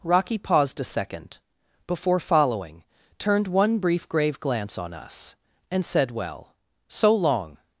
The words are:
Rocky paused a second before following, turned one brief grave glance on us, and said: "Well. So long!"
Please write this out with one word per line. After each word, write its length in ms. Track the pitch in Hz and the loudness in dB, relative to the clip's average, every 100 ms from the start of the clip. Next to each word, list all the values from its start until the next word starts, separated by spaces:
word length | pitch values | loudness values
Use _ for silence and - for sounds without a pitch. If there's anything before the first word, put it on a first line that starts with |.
Rocky 360 | 165 180 - 220 | 4 2 2 -6
paused 400 | - 165 143 - | 2 2 2 -2
a 40 | |
second 540 | 127 - 98 85 82 - _ _ _ _ | -6 -4 -6 -10 -14 -20 _ _ _ _
before 340 | - 175 185 180 | -8 -4 0 0
following, 640 | - 160 139 110 82 82 _ _ _ _ | 4 4 4 0 -6 -14 _ _ _ _
turned 280 | 208 202 196 | 0 0 2
one 300 | 185 214 226 | 2 2 2
brief 320 | 175 170 - | 0 0 0
grave 300 | 160 151 143 | 0 0 -2
glance 380 | 139 120 101 - | -2 -2 -4 -8
on 140 | 87 | -8
us, 420 | 82 - - - - _ _ _ | -10 -14 -16 -18 -20 _ _ _
and 160 | 190 | -4
said: 240 | 175 165 127 | 0 0 0
"Well. 460 | 117 87 71 - _ _ _ _ | -4 -8 -10 -16 _ _ _ _
So 260 | - 214 | 0 2
long!" 440 | 220 165 117 80 73 _ _ | 4 2 0 -4 -14 _ _